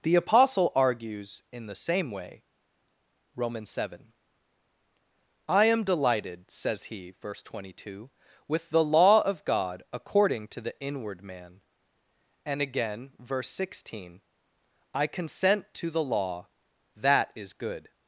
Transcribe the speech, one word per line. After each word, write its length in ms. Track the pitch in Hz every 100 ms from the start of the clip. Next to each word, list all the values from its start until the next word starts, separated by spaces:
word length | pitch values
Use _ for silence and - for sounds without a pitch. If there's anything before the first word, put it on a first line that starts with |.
The 120 | 165
Apostle 560 | 170 - 226 262 - 180
argues 680 | 135 131 120 113 104 101 - _
in 160 | 123 110
the 80 |
same 340 | 98 - 185 147
way 360 | 101 90 104 _ _ _ _ _ _ _ _ _
(Romans 340 | - 120 117 107
seven): 460 | - 104 87 110 _ _ _ _ _ _ _ _ _ _ _ _ _ -
"I 160 | 185
am 180 | 220 226
delighted," 680 | 190 170 135 113 92 90 92
says 360 | - 127 107
he 260 | - 104 90
(verse 320 | - 104 101
twenty 360 | - 107 95 -
two), 300 | - 98 123 _ _ _ -
"with 220 | 160 -
the 160 | 160
law 360 | 151 156 185 214
of 200 | - 185
God, 400 | - 110 92 92 -
according 560 | 131 - 202 202 120 107
to 120 | -
the 180 | 113 -
inward 420 | 139 143 107 92
man": 420 | 98 92 90 92 _ _ _ _ _ _ _ _
and 160 | 151 143
again 500 | 143 127 113 107 135 -
(verse 300 | - 131 -
sixteen): 720 | - 185 - - 110 87 87 _ _ _ _ _ _ _
"I 120 | 139 151
consent 680 | - 165 - 185 208 -
to 180 | - 165
the 140 | 156
law, 420 | 139 110 92 87 - _ _ _ _
that 380 | 107 131 139 -
is 180 | - 98
good." 360 | - 113 85 78 _